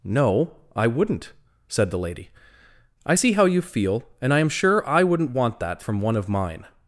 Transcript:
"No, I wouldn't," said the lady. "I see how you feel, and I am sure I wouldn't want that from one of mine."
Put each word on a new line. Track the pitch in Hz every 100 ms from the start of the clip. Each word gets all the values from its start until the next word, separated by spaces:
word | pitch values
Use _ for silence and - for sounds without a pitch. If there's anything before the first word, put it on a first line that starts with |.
"No, | 95 117 127 98 165 - _
I | - 113
wouldn't," | 123 214 113 - - _ _ _
said | - 98
the | 90
lady. | 87 87 - - - - - _ _ _
"I | -
see | 175 254
how | 208
you | 185 180
feel, | - 117 95 107 - _
and | 127
I | 147
am | 156
sure | - 190 208 165
I | 156
wouldn't | 185 170 156
want | 127 120 -
that | 85 90
from | - 104
one | 107 113
of | 95
mine." | 101 90 80 - _